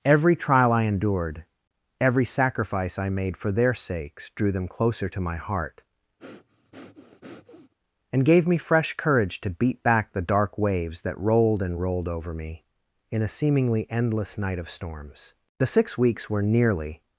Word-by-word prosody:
Every 155 +5 +6
trial 130 -5 +4
I 115 -1 +3
endured, 95 -6 -2 0.5
every 130 0 +3
sacrifice 110 -8 -1
I 95 0 -3
made 95 -2 -4
for 105 - -3
their 120 +4 +2
sakes, 85 -8 -7
drew 100 -2 -1
them 95 -2 -4
closer 110 -1 -2
to 95 - -7
my 85 -2 -4
heart, 85 -2 -6 2.3
and 135 +1 +3
gave 170 +3 +6
me 175 -2 +3
fresh 160 0 +2
courage 120 - +1
to 105 - -4
beat 120 +8 -2
back 110 -3 +2
the 95 - -3
dark 100 +3 0
waves 90 -5 -2
that 95 - -6
rolled 110 0 +2
and 85 -2 -5
rolled 90 -1 -3
over 85 -1 -7
me 80 +1 -12 0.5
in 110 -1 -1
a - - -1
seemingly 125 -4 +1
endless 115 -4 -2
night 95 -3 -4
of 85 -1 -9
storms. 75 -5 -11 0.2
The - - +2
six 225 - +3
weeks 120 -3 +1
were 105 -1 -1
nearly 105 -8 +1
105 Hz, 160 wpm, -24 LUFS, 90-120 Hz, 2.3 s, Every